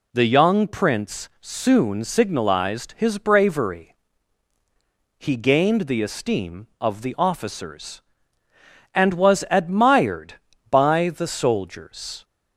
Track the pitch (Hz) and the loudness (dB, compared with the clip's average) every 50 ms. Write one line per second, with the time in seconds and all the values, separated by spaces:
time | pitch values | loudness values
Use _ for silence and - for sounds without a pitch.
0 | _ _ _ 120 120 113 120 139 156 175 190 208 214 - - - 202 165 123 104 | _ _ _ 0 2 4 6 6 6 6 4 2 0 -2 -2 -2 0 0 0 0
1 | 104 - - - - - _ _ _ - - - - 254 262 240 143 104 98 104 | -4 -8 -12 -16 -16 -18 _ _ _ -14 -14 -4 0 2 2 4 2 0 -2 -6
2 | 113 - - - 233 196 180 131 110 101 95 92 90 95 107 120 - - - - | -6 -2 0 0 0 0 0 0 2 2 2 2 0 -2 -4 -6 -10 -14 -6 -4
3 | 220 226 202 202 _ 208 208 202 196 202 156 147 120 95 87 82 80 _ _ _ | -2 -2 -2 -4 _ 2 4 4 4 2 0 -2 -4 -4 -6 -10 -16 _ _ _
4 | _ _ _ _ _ _ _ _ _ _ _ _ _ _ _ _ _ _ _ _ | _ _ _ _ _ _ _ _ _ _ _ _ _ _ _ _ _ _ _ _
5 | _ _ _ _ - 156 135 117 107 131 139 156 180 202 226 220 180 135 131 113 | _ _ _ _ -6 -6 -6 0 2 2 4 4 2 2 0 -2 -2 -2 -2 -4
6 | 104 104 - - - 233 226 143 95 85 85 92 110 _ _ _ 117 113 101 104 | -4 -4 -8 -10 -6 -4 -4 -4 -4 -8 -10 -14 -16 _ _ _ -4 -4 -4 -4
7 | 113 131 - - 175 185 170 - - 101 - - 98 80 73 73 - - - - | -10 -10 -4 -2 -2 -2 -2 -4 -10 -10 -10 -10 -14 -14 -14 -16 -18 -18 -18 -20
8 | _ _ _ _ _ _ _ _ _ _ _ _ _ - - _ _ _ _ 190 | _ _ _ _ _ _ _ _ _ _ _ _ _ -20 -20 _ _ _ _ 2
9 | 185 196 175 170 185 196 196 - - - 175 196 170 165 190 208 233 262 277 254 | 2 2 2 4 4 4 4 2 0 0 0 0 0 0 0 2 4 4 4 4
10 | 156 104 87 80 78 - - _ _ _ _ _ _ _ - 135 135 147 160 165 | 2 0 -4 -8 -12 -18 -20 _ _ _ _ _ _ _ 2 4 4 4 2 0
11 | 175 180 160 - 170 156 - - - 127 117 101 92 85 - 85 80 - - - | -2 -4 -6 -8 -8 -8 -6 -2 0 0 0 0 -4 -8 -14 -20 -20 -18 -18 -16
12 | - - - - _ _ _ _ _ _ _ | -14 -14 -14 -16 _ _ _ _ _ _ _